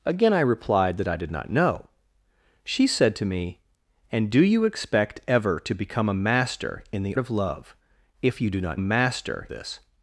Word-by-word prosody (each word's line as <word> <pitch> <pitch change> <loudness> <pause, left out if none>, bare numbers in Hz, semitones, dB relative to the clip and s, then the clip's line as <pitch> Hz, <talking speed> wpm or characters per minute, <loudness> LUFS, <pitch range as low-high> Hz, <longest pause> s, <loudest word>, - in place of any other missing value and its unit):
Again 220 +6 +4
I 190 - +4
replied 105 - +2
that 100 - -3
I 85 -2 -1
did 85 -2 -8
not 75 -4 -7
know. - - +1 0.7
She 265 - +2
said 110 - +3
to 105 - -3
me: 90 -2 -5 0.5
'And 110 -2 0
do 125 +8 +6
you 220 +4 +4
expect 110 - -1
ever 120 -6 +2
to - - -4
become 105 +1 -2
a - - -1
master 120 +6 -1
in 100 -2 -4
the 100 0 -5
of 130 -1 -4
love, 100 -5 -4 0.5
if 130 -1 0
you 115 - +1
do 95 -1 -3
not 90 0 -5
master 120 +6 -1
this?' - - -10
105 Hz, 185 wpm, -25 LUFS, 95-125 Hz, 0.7 s, do